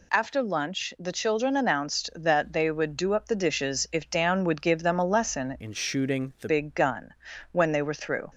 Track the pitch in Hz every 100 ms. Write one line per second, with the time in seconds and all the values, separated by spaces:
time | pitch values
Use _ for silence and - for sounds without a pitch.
0 | _ 202 226 277 233 165 147 185 - -
1 | 180 - 226 214 262 277 226 143 147 -
2 | - 170 165 151 - 160 160 156 156 143
3 | 185 208 - 220 170 - 135 135 - 160
4 | - 175 170 190 180 151 170 165 170 180
5 | 180 214 226 143 131 135 110 101 - 139
6 | 135 135 131 - 113 151 151 - 147 113
7 | - - - - - 175 160 151 147 147
8 | - 120 95